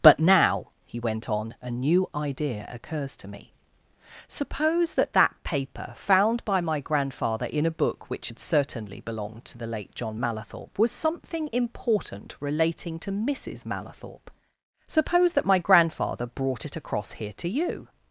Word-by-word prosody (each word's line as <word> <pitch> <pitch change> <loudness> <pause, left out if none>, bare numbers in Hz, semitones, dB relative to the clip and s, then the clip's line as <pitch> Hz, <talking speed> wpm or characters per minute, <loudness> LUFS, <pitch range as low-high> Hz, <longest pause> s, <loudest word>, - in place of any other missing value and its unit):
"But 155 -2 +10
now," 180 +3 +4
he - - -10
went 115 -1 -3
on, 110 +1 -2
"a 125 - -8
new 150 +10 +1
idea 140 -6 -3
occurs 140 +3 -4
to 100 - -8
me. 100 - -14 0.8
Suppose 320 +3 +2
that - - +1
that - - +5
paper, 135 -4 -5
found 205 +5 +3
by 195 -4 +1
my 160 -3 -1
grandfather 135 -6 -2
in 150 +1 -1
a 165 -1 -1
book 155 - -2
which - - -4
had 115 -1 -8
certainly 120 -9 +2
belonged 110 +1 -8
to - - -2
the 115 - -7
late 110 -3 -7
John 110 -1 -5
Mallathorpe, 115 - -6
was 225 +2 +6
something 320 -1 +3
important 230 - -2
relating 160 +3 0
to 195 +4 -2
Missus 235 +8 0
Mallathorpe? - - -9 0.6
Suppose 350 +2 +3
that - - 0
my 195 -1 +5
grandfather 170 -8 +3
brought 130 0 -3
it - - -1
across - - -4
here 105 -1 -7
to 170 - -3
you? 295 - -3
150 Hz, 160 wpm, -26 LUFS, 120-195 Hz, 0.8 s, But